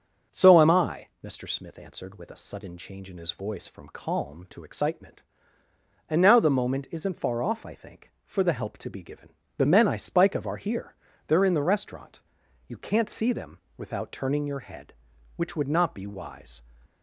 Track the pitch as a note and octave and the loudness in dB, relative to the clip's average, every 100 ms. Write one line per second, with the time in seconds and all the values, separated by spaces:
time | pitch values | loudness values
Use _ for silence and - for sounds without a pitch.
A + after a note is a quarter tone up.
0 | _ _ _ - F#3+ F3 D#3 F3+ B2 C2+ | _ _ _ 6 10 10 8 4 0 -4
1 | - _ G#2+ - F#2 - F2+ F2+ F2+ - | -14 _ -10 -8 -8 -10 -10 -14 -14 -12
2 | F#2 G2+ F2 - - G2+ F#2+ F2 - F#2+ | -12 -12 -10 -6 -4 -6 -8 -12 -12 -12
3 | F#2 F2 E2+ - G2 F#2+ - - D2+ - | -12 -8 -10 -6 -6 -6 -8 -10 -18 -12
4 | - F3+ D#2+ D#2 F2+ - D#2+ - D3+ - | -6 -4 -6 -12 -16 -16 -4 0 0 -2
5 | F2 - _ _ _ _ _ _ _ _ | -18 -20 _ _ _ _ _ _ _ _
6 | _ D#3+ F#3 A#3+ D#3+ C3+ B2 C3 C#3+ E3 | _ 4 6 6 4 2 0 -2 -4 -4
7 | F#3+ - C3 A#2+ D3 A3 - - - - | -4 -2 -4 -2 -4 -4 -8 -14 -18 -20
8 | - _ _ - F3 A#2 A2+ - B2 G2+ | -20 _ _ 0 0 0 -4 -6 -8 -8
9 | E2 D2+ - _ _ - C#3 F#3+ G#3 G#2+ | -12 -16 -18 _ _ 0 4 4 4 2
10 | - F#3 G3 - F#2+ - F#3+ A#3 - _ | 2 4 4 2 -4 -6 -4 -4 -8 _
11 | _ _ - D#3+ F#3+ E3 D3 G3+ - D2+ | _ _ 0 2 4 2 0 -2 -2 -12
12 | - - _ _ _ _ _ A#2 - A3 | -16 -20 _ _ _ _ _ -14 -2 -2
13 | A3+ - A3+ D#3+ D2+ E2+ _ - G#2+ G#2+ | 4 4 4 0 -6 -16 _ -14 -6 -6
14 | A2 - C3+ D3 D3 C#3 - D#2 C#2+ - | -6 -4 -2 -2 -2 -6 -10 -16 -16 -20
15 | _ _ - - E3+ D#3 C3+ D#3+ E3+ - | _ _ -20 -8 -6 -2 0 2 0 -2
16 | G2+ G2 D2+ C2 - - - - _ _ | -8 -8 -10 -12 -14 -16 -16 -20 _ _